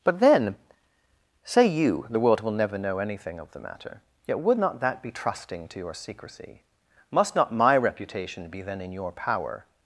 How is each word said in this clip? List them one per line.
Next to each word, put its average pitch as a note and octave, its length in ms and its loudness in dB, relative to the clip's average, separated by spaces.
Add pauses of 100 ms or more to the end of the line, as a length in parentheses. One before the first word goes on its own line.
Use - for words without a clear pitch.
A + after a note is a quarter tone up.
But F3+ 160 2
then, F3+ 360 6 (880)
say A#3+ 240 6
you, D#3 420 2
the A2+ 100 0
world A2+ 220 6
will A2 100 -4
never G#2 260 0
know G2 220 -2
anything G2 400 -6
of D2+ 120 -16
the - 80 -16
matter; - 420 -14 (260)
yet B2 140 -2
would A3+ 200 2
not F#3 220 -2
that B2+ 200 0
be A#2 100 -10
trusting F2+ 580 -8
to - 100 -12
your F2 160 -8
secrecy? - 680 -16 (500)
Must F#3+ 240 0
not D3 200 2
my B2 240 6
reputation F#2+ 720 -4
be F#2+ 100 -12
then F#2+ 220 -8
in F#2 100 -10
your F#2 180 -8
power? E2 540 -6 (200)